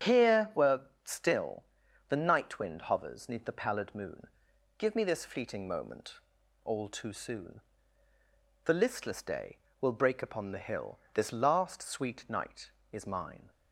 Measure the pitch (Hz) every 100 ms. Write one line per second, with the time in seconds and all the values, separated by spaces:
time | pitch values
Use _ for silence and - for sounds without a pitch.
0 | 202 247 233 220 214 156 143 131 - _
1 | - - 175 127 73 50 _ _ _ _
2 | _ 143 165 160 - - 101 80 - 98
3 | 71 60 - 117 - - 120 104 101 104
4 | 98 - - _ _ _ _ _ 214 226
5 | 196 160 - - 117 104 92 85 55 60
6 | - - _ _ _ _ - 110 104 -
7 | 113 101 - 113 85 92 _ _ _ _
8 | _ _ _ _ _ _ - 165 247 -
9 | 117 95 - 69 50 - _ _ 131 113
10 | 131 127 - 110 101 95 - 92 52 -
11 | _ - 107 117 135 170 185 - - -
12 | 127 113 - 107 - - - _ _ 107
13 | 101 92 80 87 - _ _